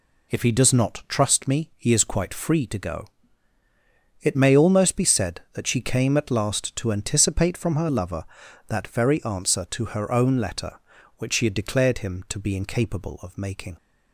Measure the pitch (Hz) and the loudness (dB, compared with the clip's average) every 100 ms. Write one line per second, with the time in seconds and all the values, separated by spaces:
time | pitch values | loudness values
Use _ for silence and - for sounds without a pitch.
0 | _ _ _ 117 120 110 131 123 101 - | _ _ _ 0 2 4 4 4 2 -4
1 | - - 139 - - 139 160 _ 120 113 | -8 0 2 2 0 -4 -4 _ 2 4
2 | - 107 90 - - 160 117 104 90 78 | 4 0 -4 -6 0 0 0 -6 -6 -8
3 | - _ _ _ _ _ _ _ _ _ | -12 _ _ _ _ _ _ _ _ _
4 | _ _ 151 135 135 139 170 190 180 - | _ _ -2 4 6 8 8 6 4 2
5 | 175 - 90 85 _ - 87 131 - 127 | 0 0 -2 -6 _ -8 -4 -4 0 0
6 | 135 143 - 120 104 101 - - 117 104 | 2 2 0 -2 0 -4 -6 -4 -2 -2
7 | - - - - 170 175 175 151 165 123 | 0 2 2 2 0 0 -2 -2 0 -2
8 | 90 82 - - - - - 107 - - | -2 -6 -10 -20 -20 -20 -6 -6 -4 0
9 | 123 156 117 95 95 - 87 - 107 104 | 0 0 -2 -4 -2 -2 -4 -8 -6 -6
10 | 104 120 127 131 95 - 82 - _ - | -2 0 2 0 -2 -6 -10 -14 _ -20
11 | _ _ - - 113 98 - 131 131 120 | _ _ -6 -2 0 -2 -2 0 0 0
12 | 101 92 - 101 104 95 98 - 110 95 | -6 -8 -10 -6 -4 -4 -4 -2 -2 -4
13 | 80 71 90 - 98 92 - 87 _ _ | -8 -12 -14 -10 -8 -8 -12 -16 _ _
14 | _ | _